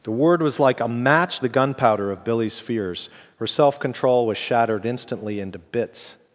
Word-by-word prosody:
The 110 - -7
word 160 +9 +3
was 150 -2 -1
like 130 -3 +4
a 115 - -1
match 145 +10 +2
the 130 - -1
gunpowder 125 -6 +1
of 100 0 -10
Billy's 115 -1 -2
fears. 110 -6 -5 0.3
Her 115 - -6
self 145 +4 +3
control 125 -1 +1
was 110 -3 -2
shattered 115 -2 0
instantly 115 -3 -6
into 95 -2 -10
bits. - - -7
115 Hz, 180 wpm, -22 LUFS, 110-135 Hz, 0.3 s, like